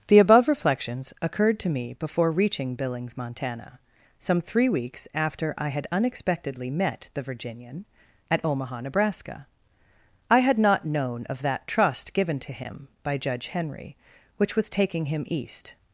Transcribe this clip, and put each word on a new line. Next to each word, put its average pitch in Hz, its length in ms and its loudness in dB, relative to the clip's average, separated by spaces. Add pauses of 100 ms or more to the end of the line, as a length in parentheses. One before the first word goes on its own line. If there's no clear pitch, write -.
The 208 120 10
above 220 280 8
reflections 131 720 0
occurred 214 380 0
to 185 100 -2
me 123 240 -2
before 165 380 0
reaching 156 440 0
Billings, 123 400 -6
Montana, 120 640 -8 (380)
some 175 240 2
three 247 280 0
weeks 127 440 -4
after 156 440 -4
I 147 120 -4
had 143 220 -4
unexpectedly 170 800 -2
met 151 440 -4
the 143 80 -4
Virginian 123 640 -10 (440)
at - 140 2
Omaha, 131 380 -2
Nebraska. 160 640 -2 (840)
I 247 100 8
had 254 180 4
not 208 260 4
known 131 440 -2
of 131 140 -6
that 135 260 -2
trust - 460 0
given 165 260 0
to - 120 -10
him 117 360 -12 (140)
by 143 160 -2
Judge 127 300 -4
Henry, 156 480 -6 (420)
which - 180 0
was 220 140 0
taking 180 360 0
him 147 200 -2
East. - 480 -4 (200)